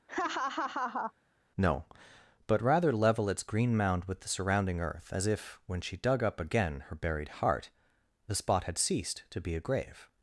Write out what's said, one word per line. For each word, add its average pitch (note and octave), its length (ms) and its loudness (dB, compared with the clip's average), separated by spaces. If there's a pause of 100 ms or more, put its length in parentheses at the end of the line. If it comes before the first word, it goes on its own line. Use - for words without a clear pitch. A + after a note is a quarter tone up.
(1600)
No, E2 280 2 (600)
but G#2+ 160 4
rather D3+ 300 4
level A2 360 4
its G2 140 -2
green A#2 340 2
mound F#2 280 2
with F#2 160 -6
the - 80 -12
surrounding F#2 520 0
earth, D#2+ 320 -6
as F#2+ 140 -2
if, - 400 -2
when F2+ 140 -4
she - 160 -8
dug B2 260 0
up G#2 180 0
again E2 480 0
her - 80 -8
buried D2+ 320 -2
heart, - 420 -2 (560)
the G#2 80 -2
spot F#2+ 300 0
had F2 140 -6
ceased - 520 -2
to G2 100 -6
be F2+ 140 -4
a E2 60 -2
grave. - 480 -6 (140)